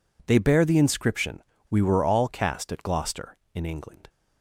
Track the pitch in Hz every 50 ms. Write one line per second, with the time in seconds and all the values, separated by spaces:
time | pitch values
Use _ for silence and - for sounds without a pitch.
0 | _ _ _ _ _ - 120 120 98 143 143 156 170 156 165 156 147 135 - -
1 | - 120 - - - - - - _ _ _ _ _ _ 107 104 98 92 95 95
2 | 76 78 104 113 123 123 - - 110 82 64 - - - 85 - - 95 90 78
3 | 71 - - - - - - _ _ _ _ 87 82 82 80 76 - - - _
4 | - - _ _ _ _ _ _